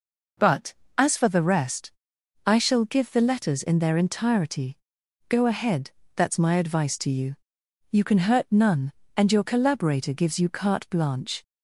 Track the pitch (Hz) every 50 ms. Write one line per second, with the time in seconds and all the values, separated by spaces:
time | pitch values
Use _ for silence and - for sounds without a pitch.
0 | _ _ _ _ _ _ _ _ 214 190 143 - _ - - _ - _ _ -
1 | 269 294 - - 262 214 175 180 156 170 190 170 131 127 - - - - _ _
2 | _ _ _ _ _ _ _ _ _ 196 214 233 - - 262 240 226 220 - 269
3 | 254 - - 240 233 247 262 240 - 165 143 139 - 165 165 165 165 160 160 165
4 | 180 180 - - 226 240 240 208 160 - - 143 131 131 135 _ _ _ _ _
5 | _ _ _ _ _ _ - 240 247 240 214 208 233 240 185 135 139 - _ _
6 | - _ _ - 175 - - - 165 165 170 180 175 160 165 160 151 139 - -
7 | - 143 135 131 131 135 143 _ _ _ _ _ _ _ _ _ _ _ - 208
8 | 196 - 214 190 170 202 247 254 - _ 208 208 226 214 175 139 135 139 _ _
9 | - _ _ - 202 190 214 208 190 - 240 247 247 277 285 233 185 156 143 135
10 | - 151 135 - 170 160 - - 175 175 - - 185 202 196 - - _ - 170
11 | 160 143 131 127 175 - - - _ _ _ _